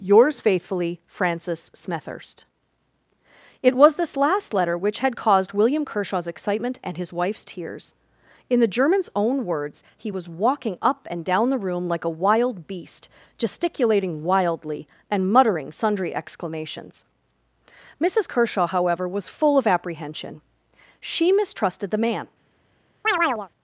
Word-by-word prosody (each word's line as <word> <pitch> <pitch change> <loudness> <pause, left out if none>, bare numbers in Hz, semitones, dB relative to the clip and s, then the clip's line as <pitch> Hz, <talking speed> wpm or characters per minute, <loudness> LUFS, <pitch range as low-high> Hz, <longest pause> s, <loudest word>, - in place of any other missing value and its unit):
'Yours 235 +8 +7
faithfully, 180 -3 0
'Francis 170 -2 -2
Smethurst.' - - -6 1.2
"It 255 0 +5
was 295 +3 +8
this 340 -5 -2
last 330 +9 +2
letter 180 -4 +1
which 205 +5 -1
had 265 0 0
caused 195 -5 +3
William 245 +9 +3
Kershaw's 195 -7 -3
excitement 210 +9 -3
and 180 - -7
his 180 -1 -7
wife's 180 +5 -1
tears. 175 -4 -8 0.6
In 245 -1 +4
the 230 - +6
German's 295 - +2
own 235 +5 +1
words, 150 -4 -4
he 220 - -8
was 190 -4 -7
walking 225 - -1
up 275 0 +1
and 170 -1 -6
down 190 +7 +3
the 270 - +1
room 180 -4 -3
like 170 -1 -3
a 165 -1 -3
wild 215 -1 +2
beast, 185 -1 -9 0.3
gesticulating 210 - 0
wildly, 165 -4 0 0.2
and 195 -1 +1
muttering 215 - +5
sundry 205 0 -1
exclamations. 155 0 -6 0.9
Missus 365 +6 +2
Kershaw, 225 - +1
however, 180 0 0
was 195 +2 -3
full 295 -2 +2
of 260 -4 +3
apprehension. 170 -5 -2 0.6
She 340 +3 +3
mistrusted 245 - 0
the 215 - 0
man 230 +1 -1
200 Hz, 135 wpm, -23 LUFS, 175-245 Hz, 1.2 s, was